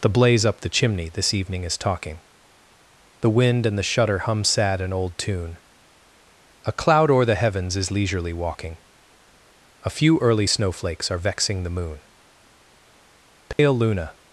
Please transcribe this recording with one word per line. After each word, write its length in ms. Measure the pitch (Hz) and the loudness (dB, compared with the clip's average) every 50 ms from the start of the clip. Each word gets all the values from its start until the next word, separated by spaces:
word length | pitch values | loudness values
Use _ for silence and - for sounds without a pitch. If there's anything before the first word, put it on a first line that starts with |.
The 80 | - 117 | 0 2
blaze 380 | 92 120 123 123 120 110 113 | 4 4 6 6 6 4 4
up 140 | 110 95 - | 0 0 -2
the 80 | - 95 | -8 -4
chimney 400 | - - 135 117 104 90 82 80 | -2 0 0 0 0 -2 -6 -6
this 220 | - - 95 - | -6 -4 -2 -2
evening 320 | - 101 95 95 92 90 90 | -2 -2 -4 -4 -6 -8 -6
is 140 | 82 - | -6 -8
talking, 440 | - - 101 92 - - 82 78 80 - _ _ _ _ _ _ _ _ _ _ _ _ _ _ _ _ _ _ _ | -4 -2 -4 -4 -4 -6 -12 -14 -14 -18 _ _ _ _ _ _ _ _ _ _ _ _ _ _ _ _ _ _ _
The 80 | - 117 | 0 2
wind 380 | 107 120 127 123 120 120 113 | 4 4 4 4 2 2 0
and 100 | 113 104 | 0 0
the 60 | 101 98 | 0 -2
shutter 360 | - - - 117 107 101 92 | -2 0 2 2 2 0 -2
hum 240 | - - 110 107 101 | 0 -2 -2 0 0
sad 380 | - - - 107 98 98 92 | 0 0 2 2 0 0 -2
an 120 | 92 92 95 | -2 -4 -2
old 220 | 92 92 92 87 - | -2 -4 -4 -6 -6
tune, 400 | - - 101 90 85 82 85 - _ _ _ _ _ _ _ _ _ _ _ _ _ _ _ _ _ _ _ _ - | -6 -4 -4 -4 -6 -10 -12 -14 _ _ _ _ _ _ _ _ _ _ _ _ _ _ _ _ _ _ _ _ -8
A 60 | 113 | -6
cloud 400 | - - - 170 156 156 160 147 | -6 0 2 4 4 6 6 4
o'er 120 | 139 127 127 | 4 4 4
the 120 | 113 107 | 2 2
heavens 420 | - 120 110 95 98 90 90 90 | 2 0 0 0 -2 -4 -4 -4
is 140 | 98 92 87 | -4 -4 -2
leisurely 420 | 98 101 101 92 98 90 85 85 85 | -2 -2 0 0 -2 -4 -4 -4 -6
walking, 460 | 85 87 85 80 - - 82 82 - _ _ _ _ _ _ _ _ _ _ _ _ _ _ _ _ _ _ _ _ - | -4 -6 -6 -6 -8 -12 -14 -14 -14 _ _ _ _ _ _ _ _ _ _ _ _ _ _ _ _ _ _ _ _ -8
A 80 | - | -8
few 260 | - - 151 156 165 | -2 2 4 4 4
early 300 | - 127 117 113 107 101 | 4 4 2 2 4 2
snowflakes 680 | 95 - - 107 95 90 - - 90 82 - - - | 0 0 0 0 -2 -2 -4 -6 -6 -6 -6 -6 -6
are 80 | 92 87 | -4 -2
vexing 460 | 90 101 90 - - - 101 92 90 | -2 -4 -2 -2 -4 -4 -2 -4 -4
the 60 | 87 | -4
moon. 280 | 87 90 87 82 76 76 _ _ _ _ _ _ _ _ _ _ _ _ _ _ _ _ _ _ _ _ _ _ _ _ _ _ _ _ _ _ | -4 -6 -6 -6 -10 -14 _ _ _ _ _ _ _ _ _ _ _ _ _ _ _ _ _ _ _ _ _ _ _ _ _ _ _ _ _ _
Pale 280 | - - 147 143 135 | 0 2 2 2 4
Luna 360 | 120 113 113 104 92 80 76 - _ _ _ | 2 2 2 0 -2 -4 -8 -12 _ _ _